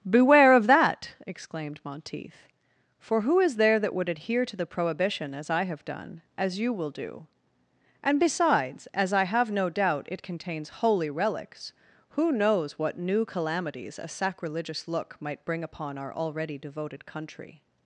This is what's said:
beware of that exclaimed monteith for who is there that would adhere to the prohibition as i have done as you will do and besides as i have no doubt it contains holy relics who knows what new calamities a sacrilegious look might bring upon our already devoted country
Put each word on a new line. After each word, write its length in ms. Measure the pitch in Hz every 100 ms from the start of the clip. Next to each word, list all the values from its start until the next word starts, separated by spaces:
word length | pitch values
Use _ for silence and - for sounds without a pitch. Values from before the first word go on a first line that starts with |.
| 190
beware 440 | 226 254 294 269
of 120 | 254
that 480 | 208 285 220 - - - -
exclaimed 520 | 180 - 160 151 151
monteith 640 | 147 143 - 147 - - _ _ _ _ _ _
for 240 | - 220
who 180 | 214 359
is 180 | 359 220
there 220 | 220 220
that 140 | 208
would 160 | 185 175
adhere 360 | 156 - 240
to 100 | 247
the 100 | 180
prohibition 680 | 165 - 170 156 190 - 147
as 120 | 139 156
i 180 | 165
have 200 | 190 156
done 380 | - 139 - 165 _
as 220 | - 190 185
you 160 | 233
will 160 | 214 151
do 380 | - 110 - 160 _ _ _ _ _ _ _
and 180 | - 285
besides 680 | 330 - 339 185 131 156 -
as 180 | 185 190
i 120 | 196
have 260 | 185 226 233
no 180 | 202 185
doubt 380 | 180 190 147 -
it 140 | 190
contains 560 | - 170 - 156 151 -
holy 320 | 233 202 151
relics 600 | 143 214 139 - - - _ _ _ _ -
who 140 | 330
knows 480 | 240 208 202 147 -
what 180 | 156 -
new 280 | 180 208
calamities 760 | 226 185 156 170 165 123 101 -
a 80 | 160
sacrilegious 800 | - 190 180 165 156 160 156 -
look 300 | 165 - -
might 260 | 147 147
bring 180 | - 165
upon 360 | 160 - 147 139
our 120 | 135
already 460 | - 160 151 156 143
devoted 480 | 147 143 151 143
country 560 | - 156 156 - - 151 _ _